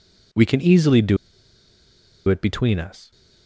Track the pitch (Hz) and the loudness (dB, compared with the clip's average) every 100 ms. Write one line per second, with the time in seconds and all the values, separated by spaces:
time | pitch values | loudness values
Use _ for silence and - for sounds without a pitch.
0 | _ _ _ - 110 135 175 180 151 127 | _ _ _ -2 0 0 2 2 4 2
1 | 104 98 _ _ _ _ _ _ _ _ | 2 -2 _ _ _ _ _ _ _ _
2 | _ _ 98 95 104 - 123 95 82 - | _ _ -4 -4 -4 -4 -4 -4 -8 -18
3 | _ _ _ _ | _ _ _ _